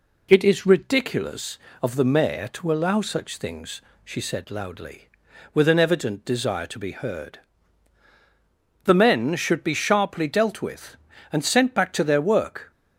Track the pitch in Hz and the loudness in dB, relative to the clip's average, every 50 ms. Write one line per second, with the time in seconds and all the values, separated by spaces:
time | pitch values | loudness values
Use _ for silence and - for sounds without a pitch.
0 | _ _ _ _ _ - 190 190 - 202 185 - - 185 190 - - _ 269 262 | _ _ _ _ _ 6 6 6 6 2 0 2 4 4 4 4 4 _ -2 -2
1 | 254 - - 120 80 73 - - - - - _ - - - - - 123 120 139 | -2 -2 -6 -4 -6 -6 -8 -10 -12 -12 -14 _ -20 -20 -8 -6 -4 -4 0 0
2 | 127 127 139 156 147 95 73 82 95 120 - - 180 165 156 156 165 180 202 214 | 2 4 4 4 2 2 -2 -4 -8 -10 -10 -8 -4 -2 -2 0 0 0 0 -2
3 | 196 - - 156 151 - - - - 85 82 78 80 - - - _ _ _ _ | -2 -2 -6 -8 -8 -8 -12 -10 -8 -10 -10 -10 -12 -14 -16 -16 _ _ _ _
4 | _ - - 127 - - - 98 - - 101 104 98 92 85 90 85 71 69 - | _ -10 -10 -8 -6 -6 -8 -8 -8 -10 -10 -10 -10 -10 -12 -14 -16 -16 -18 -20
5 | _ _ _ _ _ _ _ - - - _ 151 147 156 165 170 165 160 175 156 | _ _ _ _ _ _ _ -20 -20 -2 _ 4 4 6 6 4 4 4 2 -2
6 | - 117 101 101 _ - 123 120 117 117 98 87 85 - - - 101 92 82 - | -2 -6 -6 -6 _ -4 -4 -2 -2 -4 -4 -4 -8 -10 -10 -10 -10 -10 -10 -8
7 | - 120 92 80 73 71 - - _ _ _ _ _ _ _ _ _ _ _ _ | -8 -8 -8 -8 -12 -14 -16 -20 _ _ _ _ _ _ _ _ _ _ _ _
8 | _ _ _ _ _ _ _ _ _ _ _ _ _ _ _ _ _ - 285 - | _ _ _ _ _ _ _ _ _ _ _ _ _ _ _ _ _ 4 6 6
9 | 214 240 190 117 110 139 175 156 - - 170 151 _ 170 151 - - - 208 208 | 6 6 4 2 0 -2 -2 -4 -2 -2 -2 -2 _ -6 -4 -4 0 2 2 2
10 | 202 196 - 170 160 147 - 202 226 214 - - - 85 - - - - - _ | 2 -2 -4 -6 -6 -2 0 0 0 0 -2 -6 -10 -10 -10 -12 -18 -20 -20 _
11 | _ _ _ - - - - 135 135 - - 247 262 247 _ 208 185 - - - | _ _ _ -20 -14 -6 -6 -4 -2 2 2 2 2 2 _ -2 -2 0 -2 -2
12 | 165 147 147 147 147 196 220 185 85 - _ - - _ _ _ _ _ _ | 0 2 2 2 2 2 2 2 0 -2 _ -18 -20 _ _ _ _ _ _